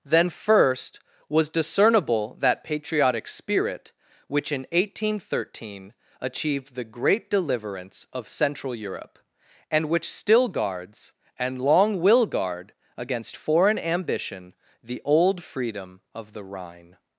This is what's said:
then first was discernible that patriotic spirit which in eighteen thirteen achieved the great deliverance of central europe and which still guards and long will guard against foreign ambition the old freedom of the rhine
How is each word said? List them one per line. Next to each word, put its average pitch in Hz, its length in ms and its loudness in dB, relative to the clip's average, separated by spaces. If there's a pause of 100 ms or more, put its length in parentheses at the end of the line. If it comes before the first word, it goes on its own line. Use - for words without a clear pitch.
then 165 260 2
first 160 680 2 (300)
was 151 200 2
discernible 151 880 2
that 127 260 2
patriotic 143 640 0
spirit 117 640 -2 (360)
which 143 240 -2
in 131 200 -4
eighteen 208 480 -2
thirteen 107 720 -8 (280)
achieved 135 540 -4
the 123 80 -6
great 120 480 -2
deliverance 107 840 -4
of 123 140 -8
central 143 480 -2
europe 98 420 -8 (540)
and 156 180 0
which 165 180 0
still 240 400 2
guards 104 680 -6 (260)
and 127 220 -4
long 180 380 4
will 208 280 4
guard 95 460 -4 (220)
against 123 400 -6
foreign 185 440 2
ambition 135 760 -4 (300)
the 120 200 -8
old 175 380 2
freedom 101 600 -8 (120)
of 107 200 -12
the 104 100 -10
rhine 87 560 -14 (200)